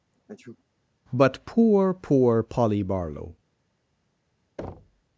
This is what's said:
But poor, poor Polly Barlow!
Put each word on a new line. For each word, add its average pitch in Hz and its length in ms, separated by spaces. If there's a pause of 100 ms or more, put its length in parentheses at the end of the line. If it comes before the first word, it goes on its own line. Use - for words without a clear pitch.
(1120)
But 131 320
poor, 202 480
poor 123 500
Polly 107 420
Barlow! 85 520 (1800)